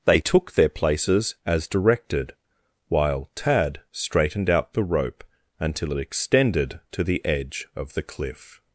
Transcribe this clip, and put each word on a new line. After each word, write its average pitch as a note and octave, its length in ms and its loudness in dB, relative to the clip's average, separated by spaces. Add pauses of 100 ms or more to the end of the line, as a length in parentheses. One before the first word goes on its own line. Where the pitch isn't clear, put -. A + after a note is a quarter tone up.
They E2+ 140 6
took - 360 2
their D#2 160 6
places F2 640 0 (120)
as E2 220 -2
directed, F#2+ 680 0 (540)
while D2 460 0
Tad F#2 460 0 (120)
straightened F2 580 0
out E2+ 240 0
the G#2 100 0
rope D2+ 400 -2 (340)
until D#2 340 -4
it C#2 100 -2
extended E2 800 0 (120)
to - 100 -4
the F2+ 220 -2
edge C#2 500 -4
of C#2+ 200 -10
the D#2 80 -4
cliff. - 580 -12 (140)